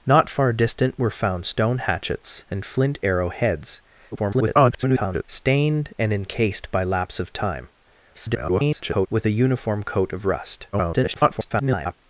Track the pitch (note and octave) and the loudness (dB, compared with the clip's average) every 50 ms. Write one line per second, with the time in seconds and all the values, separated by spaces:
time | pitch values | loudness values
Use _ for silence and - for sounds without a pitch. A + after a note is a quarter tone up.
0 | _ C3+ C3+ D#3+ D#3 - - - C#3 B2+ A2+ A2+ A#2 A2 - - C3 C3 - - | _ 6 6 6 4 2 0 0 2 2 4 2 2 0 2 0 0 0 2 0
1 | B2 G#2+ - - - G2 F#2 F2 F2 - - - A2 A#2 B2+ C3 - - F2 E2+ | -2 -2 0 0 -2 -2 -2 -2 -4 -2 0 2 2 2 0 0 -2 -2 -4 -2
2 | - - - - - - - - - _ F#2+ G2 - - - C3 C3 C#3 C#3+ - | -2 -4 -6 -4 -4 -8 -8 -8 -8 _ -6 -6 -6 -4 0 0 2 2 0 0
3 | - G2 F#2 F2+ F2+ F2 - - B2 A2+ F2 D2+ - - - - _ _ _ - | 0 0 2 2 0 -2 -2 0 0 0 0 -2 -6 -10 -12 -12 _ _ _ -20
4 | - - - - G#2+ G2+ G#2 B2+ A2+ - - - C3+ B2 - - - C3 C3 - | -16 -14 -6 -4 -2 0 2 2 0 4 4 6 4 4 4 2 0 2 2 2
5 | - F#2+ F2+ - - - - - - C3+ C3+ C#3+ D3 D3+ D3+ D3+ D3 - - - | 0 -2 -2 -4 -4 -4 -8 -2 0 2 2 2 2 2 0 0 -2 -4 -4 -2
6 | A2+ G#2+ G#2+ G2 G2 - - - A#2 G2+ F#2 - - - - F#2+ F#2 F#2 F#2+ F#2 | 0 0 0 -2 -2 -6 -2 0 0 0 0 -4 -8 -2 -2 0 0 2 0 0
7 | F2+ - - - F2+ - - - A2 G2 E2 B1+ B1 - _ _ _ _ _ _ | -2 -2 -4 -6 -6 -6 -4 -4 -4 -2 -4 -6 -10 -14 _ _ _ _ _ _
8 | _ _ _ - - A2+ - - - - F#2 G2 C#3+ D3 D3 - - - - G#2 | _ _ _ -10 -4 -4 -4 -2 0 0 0 2 2 2 0 -2 -4 -2 0 0
9 | F#2+ - - A2 - G#2+ G#2 A2 B2+ C3 B2+ A#2+ - A2 G#2 G#2 G#2 - - G#2 | 0 2 0 0 2 2 2 2 2 2 2 0 -2 -2 -2 -2 -4 -2 0 0
10 | F#2+ - F#2 F#2 G2 F#2+ F2 - - - - - - - - G2+ F2+ E2+ E2 B2 | 0 0 -2 -4 -2 -2 -2 -2 -4 -10 -10 -12 -12 -4 -2 -2 0 0 0 0
11 | C3 - - - D3+ - - - - - - G#2+ C3 C3+ B2+ F2+ C#2 F2 - _ | 0 0 2 2 2 2 2 -2 -6 -2 -2 -2 0 0 0 0 -2 -6 -8 _
12 | _ | _